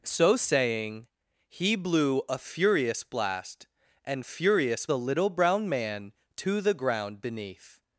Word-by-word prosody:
So 170 +6 +4
saying, 115 - 0 0.4
he 195 +6 +1
blew 160 -8 +1
a 130 - -2
furious 135 - +1
blast 95 -1 -5 0.4
and 135 -2 -5
furious 135 - +1
the - - 0
Little 140 +11 0
Brown 185 +3 +2
Man 105 - -4 0.3
to 200 +2 -1
the 205 0 +3
ground 105 - -3
beneath. 110 -6 -10
135 Hz, 130 wpm, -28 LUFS, 115-185 Hz, 0.4 s, So